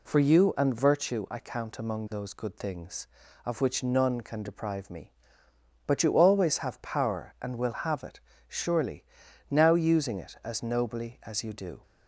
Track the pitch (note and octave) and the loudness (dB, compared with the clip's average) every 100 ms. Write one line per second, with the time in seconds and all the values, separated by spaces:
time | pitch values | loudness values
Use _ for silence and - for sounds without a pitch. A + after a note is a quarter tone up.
0 | - D3 C#3+ D#3+ F#3+ - C#3 A2+ C#3 D3 | 0 2 4 6 4 2 0 4 2 2
1 | - A#2 F#2+ A#2 - A#2+ A2+ - A2+ A2 | -2 -4 -4 -10 -6 -6 -6 -6 -6 -4
2 | G#2+ G#2 G2+ - G#2+ - G2+ F2 F2 - | -4 -6 -8 -6 -8 -6 -6 -6 -8 -12
3 | - - - - A#2+ A#2+ C3 - B2+ B2+ | -12 -20 -20 -10 -8 0 0 0 0 2
4 | C3 B2 - A2 G2+ - G#2+ G2 F#2+ E2+ | 2 0 -6 -8 -8 -8 -6 -6 -8 -14
5 | - _ _ _ _ _ _ _ - C#3+ | -14 _ _ _ _ _ _ _ -2 2
6 | D#3+ C3+ F3+ G3+ E3+ - C3+ - - - | 4 6 6 6 2 0 -6 -8 -6 0
7 | B2+ F#2 - _ B2+ A#2+ B2 - E3 D#3 | 0 -2 -8 _ -8 -2 -4 -2 -4 -4
8 | - - _ _ _ - - E3+ A2+ D2 | -6 -16 _ _ _ -6 0 0 0 -6
9 | _ - - - _ C#3+ D#3+ E3+ D#3+ E3 | _ -20 -20 -20 _ 4 6 6 4 2
10 | C3+ G2 C#2+ - - A2+ A#2 A#2+ A#2+ A#2 | 2 -6 -8 -12 -10 -6 -2 0 0 -4
11 | A#2 A#2 - G#2+ A2+ G#2 F#2 C#2+ _ _ | -8 -12 -8 -6 -6 -8 -10 -10 _ _